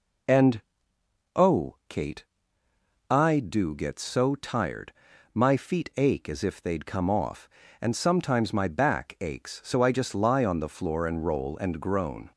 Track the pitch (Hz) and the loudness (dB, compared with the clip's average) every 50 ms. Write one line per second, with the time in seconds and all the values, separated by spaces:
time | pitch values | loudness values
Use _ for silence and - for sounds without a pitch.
0 | _ _ _ _ _ - 131 135 135 131 117 107 _ _ _ _ _ _ _ _ | _ _ _ _ _ 4 6 8 8 6 4 2 _ _ _ _ _ _ _ _
1 | _ _ _ _ _ _ _ - 180 196 160 95 71 65 - _ _ _ - - | _ _ _ _ _ _ _ 4 4 6 4 2 0 -4 -10 _ _ _ -6 -4
2 | 76 73 - - _ _ _ _ _ _ _ _ _ _ _ _ _ _ _ _ | -4 -4 -8 -12 _ _ _ _ _ _ _ _ _ _ _ _ _ _ _ _
3 | _ _ 127 139 156 165 156 147 120 85 - 107 95 80 76 73 78 71 67 - | _ _ 2 4 4 4 2 2 0 0 0 0 0 0 -2 -4 -4 -4 -4 -6
4 | - - - 127 127 139 143 143 - - - 120 98 76 58 52 50 - _ _ | -12 -4 0 0 2 2 0 -4 -6 -4 -2 -2 -2 -2 -4 -8 -14 -16 _ _
5 | _ _ - - _ _ _ 107 120 135 139 170 - - 185 175 - - _ - | _ _ -20 -20 _ _ _ 2 4 4 4 2 0 -2 -4 -4 -4 -4 _ 2
6 | 135 139 95 - _ - 76 73 - 95 - - _ 90 85 78 - - - 95 | 2 2 2 0 _ -8 -6 -2 -2 -4 -4 -4 _ -4 -4 -4 -6 -6 -4 -2
7 | 90 92 104 104 73 57 - - - _ _ - - - - _ - 113 117 - | 0 0 0 0 -2 -4 -8 -12 -18 _ _ -20 -20 -20 -14 _ -4 -4 -4 0
8 | - 170 180 180 - - 131 120 113 98 - 104 95 90 76 - 135 151 107 65 | 0 2 0 0 0 0 0 0 0 0 0 -2 -2 -2 0 0 0 0 0 -2
9 | 62 - - _ 95 80 69 64 _ - - - - - - 127 123 127 123 131 | -6 -12 -12 _ -8 -8 -8 -8 _ -16 -18 -16 -8 -4 0 2 2 2 2 0
10 | 123 - - 98 104 117 127 139 123 98 90 80 76 78 - - 92 85 78 82 | -4 -2 -2 0 2 2 2 2 2 2 0 0 -4 -6 -8 -6 -6 -4 -2 -2
11 | 85 82 82 82 78 85 78 69 65 69 78 - 104 92 82 78 69 92 98 98 | -2 -2 -2 -2 -2 -2 -2 -2 -4 -6 -6 -6 -4 -6 -4 -4 -4 -2 -2 -2
12 | 90 76 62 53 55 - _ | -2 -4 -8 -10 -14 -16 _